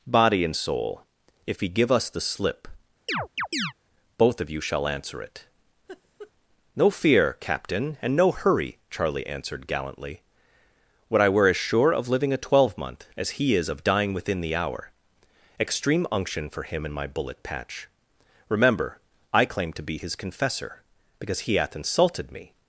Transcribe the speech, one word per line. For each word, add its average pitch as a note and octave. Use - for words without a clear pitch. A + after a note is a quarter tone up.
Body A2+
and D#2+
soul, A1+
if G2
he G2+
give A2+
us A#2+
the -
slip, -
both A2+
of D2+
you D2+
shall D2
answer C#2
it.' -
'No F3+
fear, G2+
captain, G2+
and B2+
no F3+
hurry,' G#2
Charlie D2
answered C#2
gallantly, C#2
'would G#2+
I G2+
were G2
as F2+
sure C3
of B2
living C3
a C3
twelvemonth G#2+
as -
he C3
is E2
of D2
dying G2+
within F#2
the D#2+
hour! D#2+
Extreme D3+
unction F2
for -
him D#2
in D2
my C#2+
bullet C#2+
patch. -
Remember, G#2+
I A2
claim E2+
to -
be D#2+
his F2
confessor, -
because G2+
he A2
hath D#2+
insulted D#2+
me.' -